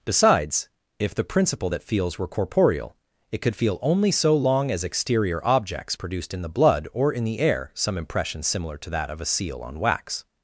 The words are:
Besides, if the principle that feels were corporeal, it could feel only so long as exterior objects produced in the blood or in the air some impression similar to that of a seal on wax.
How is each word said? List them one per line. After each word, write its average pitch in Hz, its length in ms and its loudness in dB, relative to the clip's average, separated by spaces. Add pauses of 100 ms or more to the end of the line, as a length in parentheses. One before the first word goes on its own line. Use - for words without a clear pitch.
Besides, 101 640 2 (300)
if 101 160 -2
the 107 100 -2
principle 185 460 0
that 87 160 -2
feels 92 340 0
were 90 100 -2
corporeal, 95 680 2 (380)
it - 80 -4
could 117 140 0
feel 101 280 0
only 190 300 2
so 156 260 4
long 135 320 2
as 90 140 -2
exterior 95 600 0
objects 110 520 0
produced 90 400 -6
in 92 80 -6
the 85 80 -6
blood 82 440 2
or 135 200 0
in 120 100 -2
the 113 160 -2
air 87 340 0
some 98 240 -2
impression 82 460 -4
similar 80 340 -4
to - 120 -14
that 78 200 -2
of 78 120 -8
a 82 40 -6
seal 71 360 -4
on 65 180 -10
wax. - 460 -2 (180)